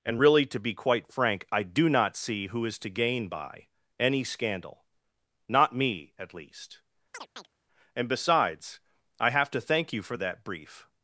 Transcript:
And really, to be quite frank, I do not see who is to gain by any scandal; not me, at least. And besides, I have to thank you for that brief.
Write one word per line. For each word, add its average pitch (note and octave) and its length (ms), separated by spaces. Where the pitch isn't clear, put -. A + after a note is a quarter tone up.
And A#2 160
really, D3 280
to B2 120
be G#2+ 140
quite A#2+ 380
frank, A2 400
I G#2 120
do A#2 260
not A#2+ 260
see G2+ 320
who A2+ 180
is A2 140
to A2+ 100
gain A#2 380
by D2+ 400
any C3 240
scandal; G2 640
not C3 260
me, A2 420
at F#2 160
least. - 480
And B2 120
besides, B2+ 720
I A#2 120
have C#3 220
to C3 80
thank D#3+ 320
you G#2+ 100
for - 160
that F2+ 260
brief. E2 460